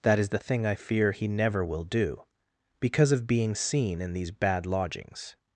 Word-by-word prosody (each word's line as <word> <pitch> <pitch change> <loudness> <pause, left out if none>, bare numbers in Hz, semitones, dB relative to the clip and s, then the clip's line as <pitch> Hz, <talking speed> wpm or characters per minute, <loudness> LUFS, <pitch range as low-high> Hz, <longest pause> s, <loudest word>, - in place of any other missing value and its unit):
that 105 -3 +6
is 105 -1 +1
the 105 - -1
thing 120 0 -1
I 105 -1 +1
fear 105 0 +1
he 105 +2 -4
never 105 -2 +1
will 80 -1 -5
do, 105 +5 -2 0.6
because 140 +4 +4
of 125 -5 +2
being 115 -2 +1
seen 105 - 0
in 90 -1 -5
these 90 -1 -5
bad 95 -3 0
lodgings. 95 -2 -5
105 Hz, 195 wpm, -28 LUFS, 95-115 Hz, 0.6 s, that